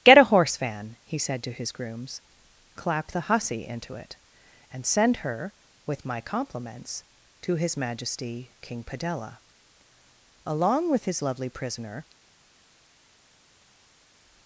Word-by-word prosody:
'Get 260 Hz, +2 st, +15 dB
a 280 Hz, -, +14 dB
horse 195 Hz, -7 st, +6 dB
van!' 110 Hz, -2 st, -6 dB
he 155 Hz, -, -6 dB
said 130 Hz, -4 st, 0 dB
to 125 Hz, -, -5 dB
his 120 Hz, -1 st, -4 dB
grooms, 120 Hz, +1 st, -9 dB, 0.5 s
'clap 155 Hz, -2 st, -2 dB
the 175 Hz, -1 st, -4 dB
hussy 210 Hz, -, +1 dB
into 120 Hz, 0 st, -10 dB
it, -, -, -13 dB, 0.6 s
and 130 Hz, -1 st, -10 dB
send 230 Hz, -, +5 dB
her, 120 Hz, -, -6 dB, 0.3 s
with 145 Hz, -2 st, -5 dB
my 120 Hz, -3 st, -4 dB
compliments, 120 Hz, -, -6 dB, 0.4 s
to 180 Hz, -, 0 dB
His 170 Hz, 0 st, 0 dB
Majesty 120 Hz, -1 st, -5 dB
King 120 Hz, -1 st, -10 dB
Padella. 135 Hz, -3 st, -6 dB, 1.1 s
Along 200 Hz, -, +2 dB
with 250 Hz, -5 st, +2 dB
his 180 Hz, -5 st, -1 dB
lovely 130 Hz, -2 st, -3 dB
prisoner 120 Hz, +2 st, -7 dB
130 Hz, 125 wpm, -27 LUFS, 120-175 Hz, 1.1 s, Get